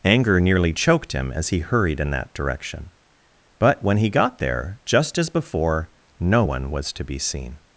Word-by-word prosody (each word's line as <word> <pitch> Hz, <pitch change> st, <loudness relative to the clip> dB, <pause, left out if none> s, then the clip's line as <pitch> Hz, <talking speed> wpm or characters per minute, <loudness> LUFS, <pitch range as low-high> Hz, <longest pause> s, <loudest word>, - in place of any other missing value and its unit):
Anger 105 Hz, -1 st, +5 dB
nearly 90 Hz, -2 st, +3 dB
choked 165 Hz, -, +2 dB
him 65 Hz, -1 st, -4 dB
as 80 Hz, +5 st, -3 dB
he 95 Hz, -, 0 dB
hurried 85 Hz, -1 st, 0 dB
in 75 Hz, -1 st, -2 dB
that 65 Hz, -2 st, -5 dB
direction. -, -, -6 dB, 0.7 s
But -, -, +4 dB
when 100 Hz, +1 st, +2 dB
he 110 Hz, +1 st, +2 dB
got -, -, +1 dB
there, 70 Hz, -, -4 dB
just 150 Hz, +2 st, +2 dB
as 170 Hz, -1 st, +1 dB
before 80 Hz, -, -2 dB, 0.3 s
no 100 Hz, +8 st, +3 dB
one 70 Hz, -, -3 dB
was 75 Hz, -1 st, -4 dB
to -, -, -9 dB
be 70 Hz, -, -8 dB
seen. 65 Hz, -3 st, -5 dB
85 Hz, 185 wpm, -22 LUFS, 75-105 Hz, 0.7 s, Anger